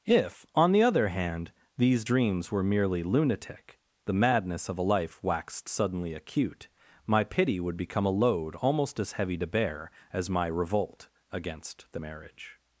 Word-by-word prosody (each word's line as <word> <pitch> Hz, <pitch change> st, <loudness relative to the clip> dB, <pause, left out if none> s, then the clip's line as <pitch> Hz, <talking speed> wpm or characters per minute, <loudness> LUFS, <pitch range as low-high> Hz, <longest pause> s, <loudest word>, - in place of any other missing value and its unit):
If, 235 Hz, +1 st, +2 dB
on 165 Hz, +3 st, +7 dB
the 205 Hz, +2 st, +7 dB
other 230 Hz, -, +5 dB
hand, 85 Hz, -2 st, -4 dB, 0.3 s
these 125 Hz, -2 st, +3 dB
dreams 110 Hz, -7 st, +1 dB
were 100 Hz, -2 st, +1 dB
merely 95 Hz, -3 st, +1 dB
lunatic, 135 Hz, -, -1 dB, 0.3 s
the 100 Hz, -, -2 dB
madness 95 Hz, -6 st, +2 dB
of 95 Hz, -1 st, -5 dB
a 90 Hz, -, 0 dB
life 100 Hz, -5 st, 0 dB
waxed -, -, -3 dB
suddenly 90 Hz, -5 st, -2 dB
acute, 80 Hz, -, -4 dB, 0.4 s
my 110 Hz, -1 st, +3 dB
pity 185 Hz, -, +1 dB
would 90 Hz, -1 st, -4 dB
become 90 Hz, +3 st, -2 dB
a 95 Hz, -, +2 dB
load 95 Hz, -6 st, +1 dB
almost 140 Hz, +2 st, 0 dB
as 105 Hz, -1 st, -2 dB
heavy 90 Hz, -4 st, -2 dB
to 85 Hz, +1 st, -3 dB
bear 80 Hz, -, -2 dB, 0.2 s
as 90 Hz, 0 st, -3 dB
my 90 Hz, -2 st, 0 dB
revolt 90 Hz, +5 st, -2 dB, 0.2 s
against -, -, -9 dB
the -, -, -8 dB
marriage. 80 Hz, +1 st, -12 dB
95 Hz, 165 wpm, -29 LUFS, 90-120 Hz, 0.4 s, on